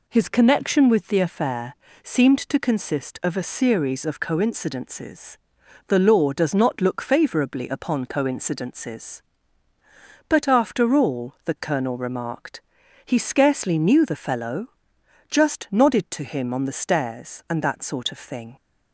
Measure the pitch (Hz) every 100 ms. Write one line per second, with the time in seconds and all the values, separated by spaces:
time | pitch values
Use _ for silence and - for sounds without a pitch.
0 | _ 233 - - 233 285 - - 269 226
1 | - 196 175 - 143 120 120 - _ -
2 | - - 254 269 - 277 - 220 - 147
3 | - - 180 180 - - 254 208 139 131
4 | 156 147 - 160 220 202 156 131 - -
5 | - - - - _ _ _ - _ 190
6 | 196 214 143 139 160 196 226 - 185 -
7 | - 285 320 160 135 131 123 139 - 147
8 | 127 147 131 127 - 151 123 - 120 113
9 | - - _ _ _ _ _ _ _ -
10 | - - _ 311 - 254 214 - 233 285
11 | 208 123 120 _ - 156 - 139 131 123
12 | 123 123 120 117 - - _ _ _ _
13 | - 247 - - 277 277 190 160 165 294
14 | 302 156 - 123 117 143 240 _ _ _
15 | _ _ _ - 302 - - 196 277 240
16 | - - 143 143 123 127 135 - - 170
17 | 123 117 - - _ 160 147 - - 139
18 | - 113 - 123 113 123 _ _ _